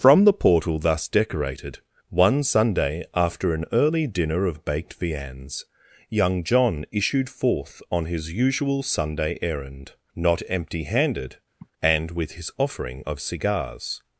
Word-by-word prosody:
From 140 Hz, +10 st, +9 dB
the 205 Hz, -, +9 dB
portal 85 Hz, -, +3 dB
thus 80 Hz, +1 st, +1 dB
decorated, 110 Hz, +1 st, -1 dB, 0.3 s
one 125 Hz, +11 st, +4 dB
Sunday 105 Hz, -, +2 dB
after 85 Hz, -1 st, +1 dB
an 80 Hz, 0 st, -3 dB
early 155 Hz, +6 st, +3 dB
dinner 90 Hz, -, 0 dB
of 80 Hz, -3 st, -5 dB
baked 75 Hz, +3 st, -4 dB
viands, 70 Hz, -4 st, -6 dB, 0.4 s
Young 90 Hz, -1 st, +1 dB
John 115 Hz, -8 st, +2 dB
issued 130 Hz, +6 st, +1 dB
forth -, -, -2 dB
on 85 Hz, -2 st, 0 dB
his 80 Hz, -1 st, -5 dB
usual 135 Hz, -, +1 dB
Sunday 75 Hz, -, -1 dB
errand; 70 Hz, -4 st, -5 dB, 0.2 s
not 85 Hz, 0 st, +2 dB
empty 85 Hz, -3 st, -3 dB
handed, 65 Hz, -2 st, 0 dB, 0.5 s
and 80 Hz, +1 st, +3 dB
with 85 Hz, -2 st, -3 dB
his -, -, -6 dB
offering 65 Hz, +1 st, -3 dB
of -, -, -4 dB
cigars. 95 Hz, -12 st, -3 dB
85 Hz, 135 wpm, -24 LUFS, 80-110 Hz, 0.5 s, From